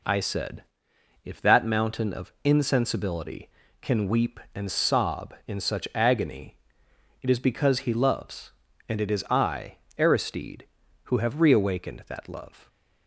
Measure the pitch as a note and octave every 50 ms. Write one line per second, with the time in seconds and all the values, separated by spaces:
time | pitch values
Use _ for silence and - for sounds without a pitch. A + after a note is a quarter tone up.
0 | _ - G2+ G2+ F2+ - - E2 B1 - - - _ _ _ _ _ _ _ _
1 | _ _ _ _ _ - F#2 - - G#2 A2 A#2+ - A2+ A2 A2 A2 A2 - -
2 | A2 G#2 - - F2+ - _ _ _ C#3+ D3 D3+ C#3 - C#3+ B2+ A#2+ - - G2
3 | G#2 F#2+ E2+ E2 D2 - - - - _ _ _ _ _ _ _ - - B2+ A2
4 | G#2 F#2 A2 A#2 A#2 A#2 _ - - - - G2 G2+ G2 - - - - C3+ B2
5 | A2 E2+ D2+ - - - - - _ - G2+ G2+ - - G#2+ F#2+ - - - A2+
6 | A2+ B2 B2+ G#2+ F#2+ C#2+ - - - - _ _ _ _ _ _ _ _ _ _
7 | _ _ _ _ - B2+ B2+ B2 - C3 - - D3+ C#3 C3 - - A#2+ A2+ A#2
8 | B2+ C3+ G2+ - - - - - - - _ _ _ _ _ _ _ - A2 G#2+
9 | G#2+ F#2+ G#2+ G2+ - - B2 C3+ B2 F2 D2 A#1+ G1+ - - _ _ _ _ -
10 | D3+ E3+ D3 G#2+ - - - F2 B1 G#1+ - - - _ _ _ _ _ _ _
11 | _ - B2+ G#2 A2+ A#2+ B2+ D3+ E3 D#3 C3 A2 G2 G2 F#2 F2+ - - A#1+ A1+
12 | - _ - - _ - - - - - - - - _ _ _ _ _ _ _
13 | _